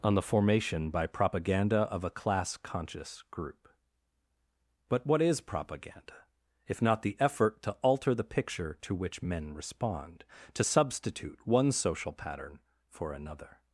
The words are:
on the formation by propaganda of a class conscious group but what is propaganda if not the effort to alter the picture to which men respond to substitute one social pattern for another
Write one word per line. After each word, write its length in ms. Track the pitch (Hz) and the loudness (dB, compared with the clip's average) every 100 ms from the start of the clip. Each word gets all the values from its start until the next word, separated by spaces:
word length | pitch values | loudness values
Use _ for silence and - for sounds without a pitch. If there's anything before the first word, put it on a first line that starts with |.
on 120 | 107 | 4
the 60 | 101 | 4
formation 640 | - 107 101 107 - 82 78 | 4 4 6 4 2 -4 -2
by 160 | 82 | -2
propaganda 760 | 82 - 95 92 85 95 101 107 | -4 2 2 2 0 2 4 2
of 220 | 107 98 | 2 -2
a 60 | 87 | -6
class 480 | - 113 95 90 - | -4 -2 0 -2 -8
conscious 640 | - 92 80 76 - - - | -8 -8 -8 -10 -12 -16 -12
group 400 | - 73 - _ _ _ _ _ _ _ _ _ _ _ _ _ | -8 -8 -10 _ _ _ _ _ _ _ _ _ _ _ _ _
but 160 | 127 | -2
what 160 | 143 151 | 2 4
is 200 | 165 156 | 4 2
propaganda 840 | - 80 76 73 - - - - _ _ _ _ | -2 -8 -6 -10 -12 -18 -20 -20 _ _ _ _
if 160 | - 120 | -8 2
not 220 | 113 110 | 2 4
the 120 | 104 - | 0 0
effort 420 | 143 - 110 - | 0 4 2 2
to 120 | - - | -8 0
alter 320 | 131 135 - | 2 2 2
the 80 | 117 | 0
picture 560 | 110 - - - 80 76 | 0 -2 -2 -6 -6 -8
to 140 | - | -6
which 260 | 92 92 - | -4 -4 -4
men 320 | 87 85 76 | -4 -4 -4
respond 720 | 76 - - 117 82 76 85 - - - | -10 -12 -4 -2 -2 -8 -18 -20 -20 -14
to 80 | - | -2
substitute 840 | - 160 143 - 110 - - - - | 4 4 4 -2 -6 -6 -12 -10 2
one 280 | 120 139 | 4 4
social 400 | - 92 78 87 | 2 0 -2 -6
pattern 460 | - - 71 73 71 _ _ _ | -8 -10 -8 -12 -16 _ _ _
for 240 | - 80 | -8 -6
another 480 | 71 73 76 - - _ | -6 -10 -12 -16 -20 _